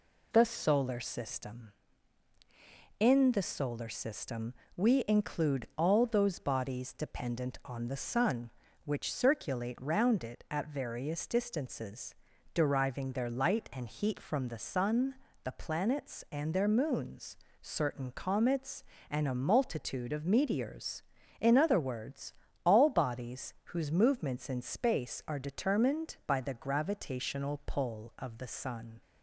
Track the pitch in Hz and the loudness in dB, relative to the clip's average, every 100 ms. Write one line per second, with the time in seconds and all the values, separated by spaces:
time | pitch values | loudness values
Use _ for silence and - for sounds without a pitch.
0 | _ _ _ 220 233 - - 143 127 120 | _ _ _ 6 6 2 2 2 2 -4
1 | - - 113 - 110 117 110 _ _ _ | -6 -8 -8 -8 -10 -12 -16 _ _ _
2 | _ _ _ _ _ - - - - - | _ _ _ _ _ -20 -20 -20 -20 2
3 | 226 269 262 226 185 - 131 117 113 - | 6 8 6 4 -2 -2 -4 -2 -6 -6
4 | 117 - - 113 113 - _ - 214 269 | -8 -8 -8 -6 -6 -8 _ 2 4 4
5 | - 214 - - 156 135 - - 175 208 | 4 2 2 0 2 2 -4 0 4 4
6 | 240 208 202 175 - 131 127 127 127 - | 4 4 2 0 -2 0 0 -4 -6 -6
7 | 147 - 123 120 127 - - 120 120 135 | -6 -4 -4 -2 -4 -6 -10 -6 -4 -4
8 | - 233 233 123 120 - _ _ - 147 | -2 0 2 0 -6 -14 _ _ -4 -4
9 | - - 247 302 - 123 120 123 135 175 | -4 2 2 2 -2 -4 -4 -6 -2 2
10 | 247 214 117 120 - 147 151 143 120 120 | 2 2 -2 -10 -6 -4 -4 -4 -4 -4
11 | 139 165 - 240 - 156 131 - 104 107 | -4 -6 0 -2 0 -6 -6 -6 -8 -8
12 | - - - _ - - 147 139 135 131 | -16 -18 -20 _ -6 0 2 4 0 -2
13 | 131 131 120 120 139 220 - 135 120 - | -4 -2 -2 0 2 0 -4 -8 -8 -2
14 | 208 - - 143 127 113 - 185 202 226 | -2 -2 -4 -4 -2 -6 -4 -2 2 2
15 | 269 - - _ - - - 160 202 277 | 0 -4 -20 _ -10 -8 -4 0 0 0
16 | - - - 147 151 175 208 214 311 208 | -4 -18 -8 -6 -2 0 2 2 2 0
17 | 131 131 - - - _ - - 147 - | -4 -10 -16 -18 -20 _ -12 -2 -2 -2
18 | 127 - - 202 233 269 - - - - | -8 -4 0 2 2 2 -4 -16 -18 -20
19 | - 151 147 127 139 233 262 - - 131 | -6 -2 0 0 4 4 2 -6 -4 -6
20 | 120 151 156 220 277 151 113 120 - - | -4 -2 2 2 2 0 -2 -8 -12 -12
21 | - _ - - 226 240 311 208 135 117 | -18 _ -20 0 4 6 6 2 0 -4
22 | 110 - - - _ _ 175 208 302 214 | -8 -12 -16 -18 _ _ 4 6 6 4
23 | 135 120 120 127 - - - 175 147 165 | 2 -2 -6 -8 -12 -16 -6 -4 0 4
24 | 240 262 143 127 - 127 - - 240 180 | 4 4 -2 -4 -4 -6 -6 -2 0 0
25 | 123 - - 147 139 - 190 208 254 302 | -2 -10 -6 -6 -6 -4 0 2 2 2
26 | 320 - - 135 127 123 139 139 156 202 | -6 -10 -2 -2 -2 -6 -2 -2 -2 -4
27 | - 127 - 139 139 147 - - 131 110 | -4 -4 -4 -4 -4 -4 -2 0 0 -4
28 | 107 - 127 113 123 - 135 117 113 113 | -12 -10 -10 -8 -10 -6 -6 -6 -10 -16
29 | _ _ | _ _